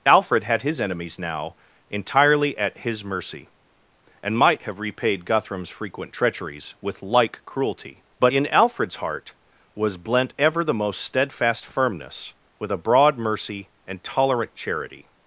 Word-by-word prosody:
Alfred - - +7
had 115 +1 0
his 150 +3 -2
enemies 85 -3 -5
now - - -6 0.3
entirely 145 +8 +4
at 100 -2 -2
his 115 -3 -4
mercy 95 -3 -7 0.7
and 105 +3 -1
might - - +5
have 105 -1 -8
repaid 100 -3 -2
Guthrum's 95 -4 -1
frequent - - -10
treacheries 75 0 -3
with - - -7
like 115 +3 +2
cruelty, 65 - -5 0.2
but 125 0 +5
in 135 +2 +2
Alfred's 235 +2 +3
heart - - -7 0.4
was 105 -2 -1
blent 125 +8 0
ever 160 +3 +3
the 155 - +1
most 105 -3 -2
steadfast 130 -3 0
firmness 125 - -3 0.2
with - - -5
a - - -1
broad 150 +1 +5
mercy 105 -3 -4 0.2
and 95 -1 -10
tolerant 130 -4 0
charity. - - -6
110 Hz, 145 wpm, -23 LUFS, 100-135 Hz, 0.7 s, Alfred